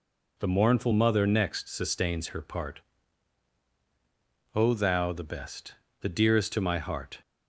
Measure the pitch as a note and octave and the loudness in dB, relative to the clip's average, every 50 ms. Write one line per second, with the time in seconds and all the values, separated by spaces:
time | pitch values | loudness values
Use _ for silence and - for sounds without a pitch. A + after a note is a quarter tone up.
0 | _ _ _ _ _ _ _ _ - F#2 F#2 G2 G#2 A#2 B2 A#2 - B2 G#2+ G#2 | _ _ _ _ _ _ _ _ -2 0 2 4 4 4 4 2 2 2 2 4
1 | A2+ A#2 G#2 G#2+ G2+ G2+ G#2 A2 G2+ - - - - - - - F#2 - - - | 4 4 4 4 2 4 4 2 2 0 -4 -10 -12 -12 -8 -8 -6 -6 -2 -2
2 | F#2 E2+ E2+ E2 D#2 - - E2+ D2+ - - F2 D#2 C#2+ C#2+ - _ _ _ _ | -2 -2 -2 -4 -6 -8 -10 -10 -10 -6 -6 -6 -6 -6 -10 -14 _ _ _ _
3 | _ _ _ _ _ _ _ _ _ _ _ _ _ _ _ _ _ _ _ _ | _ _ _ _ _ _ _ _ _ _ _ _ _ _ _ _ _ _ _ _
4 | _ _ _ _ _ _ _ _ _ _ _ G#2+ A2 A#2+ A#2+ G#2 G#2 F#2+ F2+ F2+ | _ _ _ _ _ _ _ _ _ _ _ 2 2 2 2 2 2 2 2 2
5 | F2+ F2 E2+ E2 E2 D2+ E2+ D2 C#2+ - - - _ - - _ _ _ _ _ | 0 -2 -4 -6 -8 -8 -8 -10 -10 -12 -14 -16 _ -18 -20 _ _ _ _ _
6 | - F#2+ E2+ G#2 A2 A2 A2+ A2 G2+ - - A2 F#2+ F2+ F2 E2 D#2 F#2 E2 C#2+ | -8 -6 0 2 4 4 4 2 2 0 -2 -2 0 0 -2 -2 -2 -4 -6 -6
7 | C2+ - - - _ _ _ _ _ | -8 -12 -18 -20 _ _ _ _ _